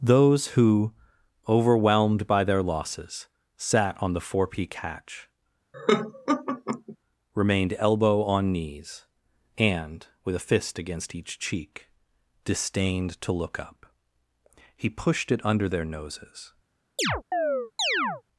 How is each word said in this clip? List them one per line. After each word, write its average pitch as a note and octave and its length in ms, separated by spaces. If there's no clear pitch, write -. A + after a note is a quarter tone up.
Those C#3 460
who, A2 460
overwhelmed G#2+ 760
by G2+ 180
their G2 200
losses, - 640
sat G2+ 460
on F#2 120
the F2 60
forepeak G2 540
hatch, - 560
remained G2+ 440
elbow G#2+ 460
on G2 280
knees, D2+ 540
and, E2+ 480
with F#2 120
a F2 40
fist - 380
against E2+ 380
each - 240
cheek, - 480
disdained F#2 760
to - 100
look E2+ 260
up. - 300
He - 120
pushed - 440
it A#2+ 120
under G#2+ 240
their F2 160
noses. - 720